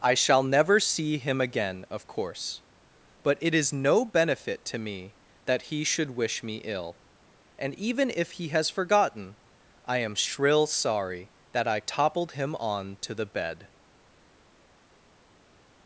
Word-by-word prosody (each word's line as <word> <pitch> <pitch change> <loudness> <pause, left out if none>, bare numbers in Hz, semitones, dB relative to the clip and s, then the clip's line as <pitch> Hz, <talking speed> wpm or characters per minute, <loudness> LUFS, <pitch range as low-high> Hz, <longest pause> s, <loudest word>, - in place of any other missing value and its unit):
I 125 - +5
shall 130 +1 +6
never 150 +10 +6
see 155 -6 +1
him 135 -2 -1
again, 100 -7 -2
of - - -10
course; - - -6 0.6
but 140 0 +3
it 165 0 +1
is 155 -3 +4
no 140 - +4
benefit 165 -9 0
to 120 - -5
me 100 -2 -9 0.3
that 125 -1 +1
he 150 -1 -4
should 155 -2 +1
wish 120 -2 -2
me 110 -1 -6
ill. 90 -6 -8 0.6
And 135 +1 -5
even 245 +6 0
if 170 -7 -3
he 170 -3 -7
has 160 0 +2
forgotten, 185 - +1 0.5
I 125 0 0
am 110 -4 -2
shrill 145 +8 +4
sorry 95 -9 -1 0.2
that 120 -1 0
I 105 -2 0
toppled 155 +8 0
him 140 +2 -4
on 100 -3 -4
to - - -5
the 110 - -4
bed." - - -6
135 Hz, 150 wpm, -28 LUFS, 110-155 Hz, 0.6 s, shall